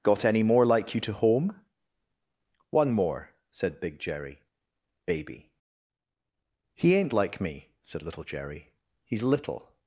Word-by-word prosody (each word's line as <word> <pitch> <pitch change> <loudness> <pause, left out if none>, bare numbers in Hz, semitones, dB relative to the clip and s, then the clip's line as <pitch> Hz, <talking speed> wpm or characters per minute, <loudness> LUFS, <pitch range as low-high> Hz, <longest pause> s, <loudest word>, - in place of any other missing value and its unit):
"Got 105 -1 +4
any 110 0 +4
more 120 +3 +6
like 115 -2 +2
you 115 - 0
to 110 -1 -1
home?" 125 - +2 1.1
"One 150 -4 +4
more," 110 - -1 0.2
said - - -3
Big - - -7
Jerry. 75 0 -7 0.6
"Baby." 75 -1 -6 1.2
"He 175 +2 +5
ain't 195 -10 +1
like 100 -3 0
me," - - -7
said - - -5
Little - - -10
Jerry. 70 +2 -10 0.3
"He's 115 0 -3
little." 145 +3 -1
115 Hz, 135 wpm, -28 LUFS, 105-135 Hz, 1.2 s, more